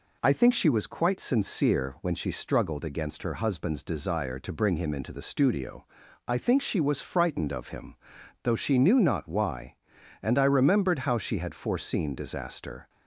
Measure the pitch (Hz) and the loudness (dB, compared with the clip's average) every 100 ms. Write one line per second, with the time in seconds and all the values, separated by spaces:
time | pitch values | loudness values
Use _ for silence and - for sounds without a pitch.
0 | _ _ 135 143 247 240 165 113 - - | _ _ 2 6 6 6 4 4 0 0
1 | 170 190 - 120 95 - 135 80 65 - | 0 0 0 0 0 2 2 4 0 -4
2 | 90 85 92 - - 131 90 76 76 73 | -4 -2 -2 -4 0 0 0 -2 -4 -4
3 | 78 - 90 73 110 92 87 73 - 78 | -4 -4 -6 -2 -2 -2 -4 -4 -4 -4
4 | 82 82 67 65 - 82 107 82 80 71 | -2 -2 -2 -6 -8 0 0 2 -2 -4
5 | - 67 - - 135 78 60 50 _ - | -6 -10 -8 0 0 0 -6 -10 _ -20
6 | - - - 123 - 269 - 196 143 147 | -20 -14 -6 -2 2 2 2 0 0 -2
7 | - 180 170 - 76 67 - 62 65 - | -2 0 0 0 -4 -4 -6 -10 -12 -18
8 | - - - _ 127 113 - 131 147 262 | -20 -20 -20 _ -2 -2 2 4 6 6
9 | 170 90 - 90 98 62 60 _ _ _ | 4 0 -2 -2 -2 -4 -12 _ _ _
10 | - - 101 123 139 139 139 208 185 156 | -20 -6 0 2 4 4 4 4 2 0
11 | 135 120 - 98 85 - 117 90 - 107 | 0 -2 -2 -4 -4 -6 -4 -2 -2 -2
12 | 76 65 71 71 62 - - 62 - _ | -2 -4 -6 -6 -8 -10 -12 -14 -16 _